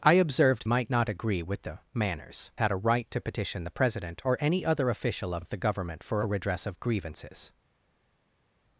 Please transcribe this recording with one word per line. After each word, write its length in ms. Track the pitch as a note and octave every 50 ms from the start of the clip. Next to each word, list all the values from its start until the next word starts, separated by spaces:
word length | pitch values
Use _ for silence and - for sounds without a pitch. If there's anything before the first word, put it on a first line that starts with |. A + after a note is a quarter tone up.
| -
I 100 | D3+ E3+
observed 540 | F#3 F3+ D#3 C3 - D3 C3 C3 - -
might 260 | A2 A#2 B2+ B2 -
not 200 | B2+ A#2+ A#2 -
agree 320 | G#2 F2 - A2 G2+ F2
with 220 | E2 F2 G2 - -
the 160 | - D2+ - _ _
"manners" 600 | _ A2+ G#2+ G2 E2+ D2+ - - - - - - _
had 160 | - A#2 G2+
a 120 | G2+ F#2+ G2+
right 260 | A2+ A#2 B2 A#2 _
to 100 | - A#2+
petition 440 | - - - - G2 - - G2 E2+
the 120 | E2+ -
President 460 | - C3+ A#2+ - - F2+ E2+ F2 - -
or 100 | C3 B2+ -
any 240 | D3 D3+ F3 F#3 -
other 240 | D#3+ D#3+ C#3+ C3+ B2+
official 460 | A2+ - - A#2+ - - G#2 F#2 F2
of 100 | E2
of 100 | E2+
the 80 | - -
government 480 | F#2 - A2 G2+ G2+ F2+ E2+ E2 D#2 -
for 180 | - A#2 G#2
a 40 | A2+
redress 400 | G2+ G#2 G2 - G2+ F2+ F2 -
of 120 | G#2+ F2+ _
grievances. 720 | - A#2+ A#2 G2 E2 E2 D#2+ - - - - - - - _ _ _ _ _ _ _ _ _ _ _ _ _ _ _ _ _ _ _ _ _ _ _ _ _